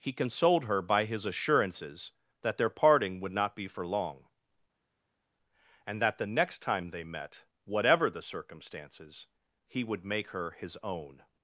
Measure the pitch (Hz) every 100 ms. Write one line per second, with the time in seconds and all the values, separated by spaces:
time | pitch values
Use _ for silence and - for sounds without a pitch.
0 | - 127 127 - 170 170 120 98 90 104
1 | 110 113 101 - - 143 98 - 76 73
2 | - _ _ _ 117 107 113 - 156 147
3 | 98 92 95 98 101 - 95 - 87 101
4 | 85 67 _ _ _ _ _ _ _ _
5 | _ _ _ _ _ _ _ _ - 107
6 | 110 - 104 120 180 - - 101 87 85
7 | 82 80 73 - _ _ - 104 113 165
8 | 147 85 - 90 - 80 - 82 73 -
9 | 78 - - _ _ _ _ 127 113 101
10 | 98 107 101 95 85 - 87 - 104 87
11 | 71 67 _ _